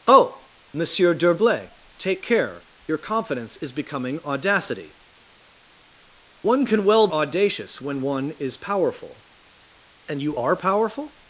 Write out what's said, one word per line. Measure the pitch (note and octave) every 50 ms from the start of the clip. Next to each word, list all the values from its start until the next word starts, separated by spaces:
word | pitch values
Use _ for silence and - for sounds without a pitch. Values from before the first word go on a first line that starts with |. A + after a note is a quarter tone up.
| _
"Oh! | A3 C4 B3+ F3+ - - - - - - - - - -
Monsieur | D3 E3 - - - F3+ F3 E3+
d'Herblay, | C#3 E3 F3 E3+ E3 G#3+ A#3 F#3 A#2 F#2+ - - - - - -
take | - - F#3 F#3+ F#3
care, | - - A#3+ G#3+ C#3 G#2 F2+ - - - - - -
your | - D#3+
confidence | D3+ - - G#3+ A3+ G#3 - C#3+ B2 A#2 A2+ -
is | - E3 C3+
becoming | B2+ D3+ C3+ - D3 C3+ B2+ B2+ C#3 E3 -
audacity." | D3 C#3 C3+ C#3 G3 G3+ F#3 - - B2 F#2+ E2 D2+ - - - - - - - - - - - - - - - - - - - - - - - - - - - - - -
"One | - G3+ B3 C#4 C4+
can | - A3 G#3 G3
well | G3 G#3+ A3+ G#3+
audacious | F#3+ D#3+ D#3 D3+ C#3+ C#3 F3+ G#3 G3+ - - G#2 - - -
when | B2+ C#3+ C#3 C3+
one | C3 C#3 C#3 C3+ C3 D3
is | D#3 - D3 C3 -
powerful." | - - F#3 G3+ G3 E3+ B2+ - - - D2 C#2 - - - - - - - - - - - - - - - - - - -
"And | D#3 C#3
you | C#3+ D3+ D3
are | B2+ A#2 C3+ F3+
powerful?" | F3+ - F#3 G3 G#3 A3+ G#3+ - C#4 D4+ D4 - - -